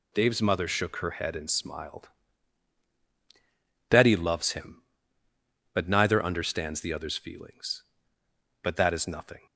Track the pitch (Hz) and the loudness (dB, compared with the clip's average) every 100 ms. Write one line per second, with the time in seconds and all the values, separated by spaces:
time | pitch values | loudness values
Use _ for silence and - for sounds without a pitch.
0 | _ - 117 113 107 92 85 - 87 - | _ 0 0 2 2 2 0 -2 -4 -4
1 | 85 - 80 78 76 - - 76 76 - | -6 -4 -6 -6 -6 -6 -6 -12 -12 -14
2 | - _ _ _ _ _ _ _ _ _ | -20 _ _ _ _ _ _ _ _ _
3 | _ _ _ _ _ _ _ _ _ 117 | _ _ _ _ _ _ _ _ _ 8
4 | 123 98 85 82 - - - - _ _ | 8 4 0 -2 -4 -6 -12 -20 _ _
5 | _ _ _ _ _ _ _ - 85 98 | _ _ _ _ _ _ _ -4 2 4
6 | 104 107 87 85 82 - 78 78 85 78 | 6 4 2 -4 -4 -4 -6 -6 -6 -6
7 | 78 - 85 - - _ - - _ _ | -6 -8 -10 -14 -16 _ -10 -10 _ _
8 | _ _ _ _ _ _ 107 85 90 85 | _ _ _ _ _ _ -4 2 2 2
9 | - 78 - - _ | -4 -8 -12 -20 _